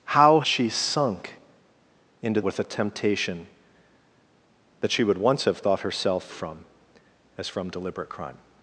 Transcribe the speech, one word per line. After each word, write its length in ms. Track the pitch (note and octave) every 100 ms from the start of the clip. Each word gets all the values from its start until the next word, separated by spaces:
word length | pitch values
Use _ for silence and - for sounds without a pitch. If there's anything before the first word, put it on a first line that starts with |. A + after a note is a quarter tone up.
How 360 | - D3 D3 D#3 C#3+
she 240 | - A#2
sunk 640 | - - D3+ C3+ F2+ - - - _ _ _ _ _ _ _
into 200 | A#2 G#2+
with 180 | G2 -
a 40 |
temptation 840 | G#2 - G#2 - G#2+ G2+ - F2 E2+ _ _ _ _ _ _ _ _ _ _ _ _ _
that 100 | A2
she 120 | -
would 140 | A2 F#2
once 280 | A2 C#3 -
have 120 | F2+
thought 220 | G2+ F#2+
herself 520 | G2 - G2+ F#2 -
from 360 | - E2+ D#2+ D#2+ _ _ - _ _ _ -
as 120 | F#2
from 220 | G2+ F#2
deliberate 400 | F2+ F2+ F2+ D#2+
crime? 280 | - D2 B1+ _ _